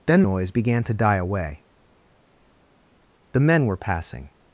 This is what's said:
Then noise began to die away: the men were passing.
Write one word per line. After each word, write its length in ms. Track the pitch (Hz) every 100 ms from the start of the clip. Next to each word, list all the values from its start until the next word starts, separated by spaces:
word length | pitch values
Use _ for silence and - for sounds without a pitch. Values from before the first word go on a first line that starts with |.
| -
Then 160 | 180
noise 300 | 107 95 92
began 320 | 120 113 120
to 80 | 113
die 240 | 107 107 101
away: 480 | 90 98 80 73 _ _ _ _ _ _ _ _ _ _ _ _ _ _ _ _ _
the 80 | 127
men 260 | 147 165 123
were 120 | 92
passing. 520 | - 85 - 62 69 _ _